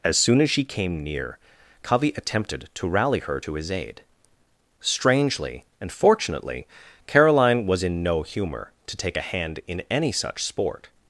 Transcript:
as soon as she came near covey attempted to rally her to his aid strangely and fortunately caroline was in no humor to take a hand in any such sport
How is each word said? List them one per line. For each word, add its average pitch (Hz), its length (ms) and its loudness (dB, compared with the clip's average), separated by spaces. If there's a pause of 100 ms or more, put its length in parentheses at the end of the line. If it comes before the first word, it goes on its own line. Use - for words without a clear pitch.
as 120 140 2
soon 123 240 4
as 151 80 4
she 143 140 0
came 87 400 -4
near 69 340 -6 (460)
covey 127 340 2
attempted - 580 -6
to 92 140 -4
rally 107 300 2
her 71 200 -4
to 76 160 -8
his 80 160 -6
aid 69 320 -8 (800)
strangely 127 840 0 (160)
and 92 100 -8
fortunately 71 760 0 (400)
caroline 131 600 6
was 92 160 2
in 87 200 0
no 87 200 2
humor 85 500 -6 (140)
to - 100 -12
take - 220 -4
a - 60 -4
hand 80 440 -6
in 87 240 -6
any 139 220 0
such - 320 -6
sport - 460 -4 (200)